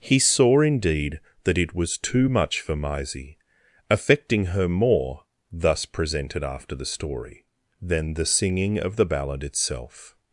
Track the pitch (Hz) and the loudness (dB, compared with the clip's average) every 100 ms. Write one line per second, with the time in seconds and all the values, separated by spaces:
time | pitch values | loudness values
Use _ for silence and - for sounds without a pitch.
0 | - 135 - - 123 135 151 139 92 78 | 4 4 4 6 6 6 4 2 0 0
1 | 73 76 _ _ - 87 85 90 85 - | -2 -6 _ _ 0 0 0 -2 -4 -4
2 | - 127 131 123 78 - - 76 73 71 | -2 2 2 2 0 -4 -4 -4 -4 -6
3 | 67 69 67 - _ _ _ _ _ 113 | -8 -10 -14 -20 _ _ _ _ _ 0
4 | - 147 - 107 92 98 90 87 123 92 | 4 2 2 0 0 0 0 2 2 2
5 | 65 67 _ _ _ 85 82 76 - - | 0 -10 _ _ _ 0 0 0 -4 -4
6 | 80 76 69 - 69 67 - 65 67 - | -2 -2 -4 -6 -6 -8 -10 -10 -8 -8
7 | 78 64 57 - _ _ _ _ 90 82 | -8 -8 -10 -18 _ _ _ _ -2 -2
8 | 78 80 78 - 98 92 98 104 92 107 | -2 -4 -2 0 0 0 0 0 -2 0
9 | 92 73 69 69 71 - - 64 60 - | 0 0 -4 -6 -6 -4 -4 -6 -12 -18
10 | - _ _ | -20 _ _